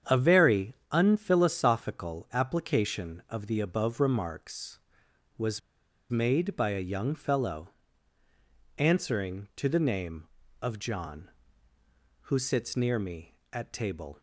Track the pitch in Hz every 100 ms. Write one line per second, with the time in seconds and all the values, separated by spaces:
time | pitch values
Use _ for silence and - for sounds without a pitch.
0 | - 131 135 185 156 101 101 - _ 156
1 | 196 214 - 180 175 - 131 113 - -
2 | 87 82 - 123 127 170 - 127 104 -
3 | 87 82 _ 113 101 110 101 107 113 117
4 | 139 120 85 - - - - - _ _
5 | _ _ _ - 110 104 _ _ _ _
6 | _ 117 117 139 180 - 107 98 92 95
7 | 120 156 - 139 110 78 82 _ _ _
8 | _ _ _ _ _ _ _ - 151 185
9 | - 110 95 92 101 - 139 165 147 98
10 | 85 80 - _ _ _ 127 107 120 98
11 | 80 76 90 _ _ _ _ _ _ _
12 | _ _ - 135 - 127 - 127 120 117
13 | 95 85 80 _ _ 120 - - 107 80
14 | 76 73